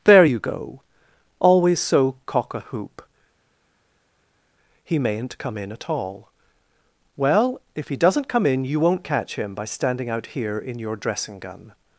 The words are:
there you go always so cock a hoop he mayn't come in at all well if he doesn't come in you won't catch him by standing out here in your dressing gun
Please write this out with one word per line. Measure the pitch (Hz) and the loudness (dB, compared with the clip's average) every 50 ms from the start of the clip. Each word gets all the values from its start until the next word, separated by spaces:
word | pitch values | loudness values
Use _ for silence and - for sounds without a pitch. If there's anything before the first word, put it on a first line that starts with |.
| _ | _
there | - 208 190 | 10 10 10
you | 175 151 123 104 | 10 8 4 0
go | - - - - - - - 135 _ _ _ _ _ _ _ _ _ _ _ _ | -4 -6 -8 -8 -10 -12 -14 -18 _ _ _ _ _ _ _ _ _ _ _ _
always | - 180 185 185 175 175 175 170 | 4 6 6 6 4 2 2 0
so | - - 175 143 135 135 131 _ _ | 0 2 2 2 2 2 -2 _ _
cock | - - 131 113 - | -2 -2 -2 -2 -2
a | - 110 | -10 -12
hoop | - - - 110 104 - _ - - _ _ _ _ _ _ _ _ _ _ _ _ _ _ _ _ _ _ _ _ _ _ _ _ _ _ _ _ _ _ _ _ _ _ _ _ | -10 -8 -10 -10 -10 -10 _ -20 -20 _ _ _ _ _ _ _ _ _ _ _ _ _ _ _ _ _ _ _ _ _ _ _ _ _ _ _ _ _ _ _ _ _ _ _ _
he | - 175 147 | -4 -2 0
mayn't | 127 113 107 107 120 127 - _ | 0 -2 -2 -4 -6 -10 -12 _
come | - 127 107 | -8 -8 -6
in | 107 101 98 | -6 -8 -8
at | 107 - - - | -10 -12 -8 -6
all | 160 135 101 95 98 101 104 _ _ _ _ _ _ _ _ _ _ _ _ _ _ _ _ _ _ | -6 -4 -4 -6 -10 -14 -20 _ _ _ _ _ _ _ _ _ _ _ _ _ _ _ _ _ _
well | - 139 139 160 202 240 254 254 - _ _ _ | -2 0 2 2 2 2 0 -4 -8 _ _ _
if | 156 139 - | -12 -8 -8
he | 143 | -2
doesn't | 117 160 185 196 294 269 - | 2 2 2 2 2 -4 -2
come | - 240 202 | -2 0 2
in | 143 131 131 131 | 2 0 0 -2
you | 127 147 151 | -2 -2 0
won't | 156 175 185 180 180 | 2 2 0 0 -4
catch | - 151 120 - - - | -4 -4 -4 -4 -6 -8
him | - 110 101 98 | -8 -6 -6 -6
by | 104 107 | -10 -10
standing | 110 - - 156 127 127 123 127 120 | -10 -6 -4 -2 -2 -2 -4 -4 -4
out | 113 117 110 | -6 -6 -8
here | - - 143 113 107 104 107 | -8 -8 -6 -6 -4 -6 -6
in | - 131 120 120 | -8 -8 -10 -8
your | 110 110 110 | -8 -8 -8
dressing | 104 - 117 104 - - - 104 95 | -4 -4 -6 -4 -4 -8 -12 -14 -14
gun | 95 95 92 - 98 110 - _ _ _ _ | -14 -14 -16 -16 -20 -20 -20 _ _ _ _